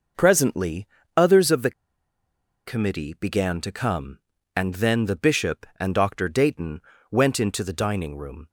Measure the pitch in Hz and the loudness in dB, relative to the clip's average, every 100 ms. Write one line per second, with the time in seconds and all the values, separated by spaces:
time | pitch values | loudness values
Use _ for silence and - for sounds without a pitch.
0 | _ - 175 190 131 - 90 82 - _ | _ 2 4 6 2 0 -6 -6 -12 _
1 | _ - 175 190 160 147 120 _ _ _ | _ 2 6 6 6 2 0 _ _ _
2 | _ _ _ _ _ _ - 117 104 87 | _ _ _ _ _ _ -8 -2 -2 -2
3 | 73 82 101 101 92 85 98 - 123 85 | -8 -6 -2 0 0 -2 -8 -4 -4 -4
4 | 69 - _ _ _ - 95 90 113 117 | -6 -16 _ _ _ -4 -4 0 0 2
5 | 107 95 156 147 87 78 - _ 95 92 | 0 0 0 0 -2 -6 -12 _ -2 0
6 | 98 - 92 80 147 - 82 78 _ _ | 0 -2 -4 0 0 0 -10 -10 _ _
7 | _ 107 139 131 104 - 95 82 104 104 | _ 2 2 2 -2 -2 -8 -4 -2 -2
8 | 78 71 71 69 76 | -6 -10 -12 -14 -18